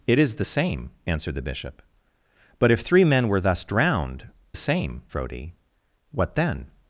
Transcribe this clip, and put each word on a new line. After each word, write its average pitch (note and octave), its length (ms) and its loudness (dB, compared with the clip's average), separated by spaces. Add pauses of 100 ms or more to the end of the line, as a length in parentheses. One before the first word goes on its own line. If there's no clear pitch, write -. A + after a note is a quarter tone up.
"It A#2+ 100 4
is C3+ 180 2
the - 100 -2
same," A2 480 -2 (140)
answered D#2+ 280 -4
the C#2 80 -6
bishop. C2+ 400 -10 (760)
"But A#2+ 140 4
if A#2+ 80 4
three F#3 240 4
men C3 240 4
were G2+ 140 2
thus F#2 240 0
drowned," G2 640 -2 (260)
same F#2+ 500 -2
Frodi, B1+ 460 -8 (580)
"what B2 260 -2
then?" G2+ 320 -2 (220)